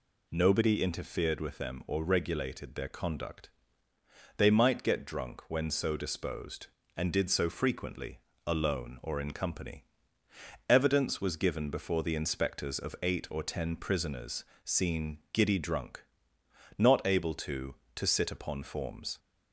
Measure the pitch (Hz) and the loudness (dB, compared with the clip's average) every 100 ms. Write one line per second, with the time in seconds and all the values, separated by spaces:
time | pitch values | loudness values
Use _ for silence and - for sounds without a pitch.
0 | _ _ _ 85 92 98 110 101 90 87 | _ _ _ 4 6 6 4 4 2 0
1 | 85 - 80 76 76 - 65 65 - 78 | -4 0 0 0 -4 -4 -8 -8 -6 -4
2 | 80 92 80 78 67 69 69 71 67 - | 2 2 2 -2 -4 -8 -10 -8 -8 -4
3 | 87 78 57 - - _ _ _ _ _ | -4 -4 -6 -12 -20 _ _ _ _ _
4 | _ - - - 104 107 123 127 - 92 | _ -20 -20 6 8 8 6 4 0 0
5 | 71 76 64 - - 80 80 - 82 76 | -2 -4 -4 -10 -4 -2 -2 -2 -2 -2
6 | 78 - 67 57 - - - _ _ - | -4 -6 -6 -6 -8 -12 -14 _ _ -4
7 | 90 92 92 - 85 - 131 127 64 - | 0 2 2 0 0 0 -2 -2 -8 -8
8 | 60 65 _ _ - 82 78 67 60 64 | -10 -12 _ _ -2 0 2 0 -6 -10
9 | - 73 71 - 90 - 60 - _ _ | -4 -4 -4 -4 -4 -4 -10 -12 _ _
10 | _ _ _ - - - - 127 131 143 | _ _ _ -20 -18 -16 4 6 6 4
11 | 135 - 98 80 92 80 76 76 - 82 | 2 -2 -2 2 0 0 -4 -4 0 0
12 | 80 80 78 - 78 - 71 - 76 - | 2 0 -2 0 -2 -2 -6 -4 -8 -4
13 | 90 92 - 78 - 90 82 82 - 92 | -2 -2 -4 -6 -4 -4 -4 -4 -2 -2
14 | 80 65 58 - - _ - - 90 82 | -2 -6 -8 -10 -12 _ -4 0 0 0
15 | 78 76 _ - 104 98 80 76 55 - | -4 -8 _ 2 4 2 0 -4 -4 -16
16 | _ _ _ _ _ _ - - 117 131 | _ _ _ _ _ _ -16 4 6 6
17 | 98 95 82 76 - 67 67 - _ - | 4 2 2 -4 -6 -6 -6 -12 _ -4
18 | 98 - 85 78 - 71 69 - 65 53 | -2 0 -2 -4 -6 -6 -6 -6 -6 -8
19 | - - _ _ _ | -12 -12 _ _ _